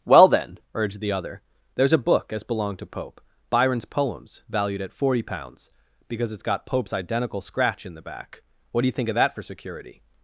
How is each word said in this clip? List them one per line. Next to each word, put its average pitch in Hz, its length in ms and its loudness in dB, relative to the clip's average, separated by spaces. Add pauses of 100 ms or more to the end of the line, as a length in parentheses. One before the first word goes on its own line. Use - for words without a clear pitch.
'Well, 151 240 10
then,' 92 320 0 (140)
urged 107 260 -4
the 101 120 -4
other, 92 300 -6 (340)
'there's 135 180 4
a 160 40 4
book 135 360 0
as 107 100 -6
belonged 104 360 -4
to 98 60 -10
Pope, - 360 -12 (280)
Byron's 123 360 0
Poems, 120 640 -6
valued 101 320 -4
at 95 120 -10
forty 131 280 0
pounds, 71 500 -12 (360)
because 113 240 -4
it's 107 120 -12
got 104 220 -2
Pope's 127 280 -2
identical 104 480 -4
scratch 120 440 -4
in 90 80 -12
the 80 80 -16
back; 69 400 -14 (300)
what 120 100 0
do 120 60 0
you 131 40 2
think 120 180 -4
of 107 60 -4
that 131 220 0
for 104 60 -10
security? 82 600 -14 (220)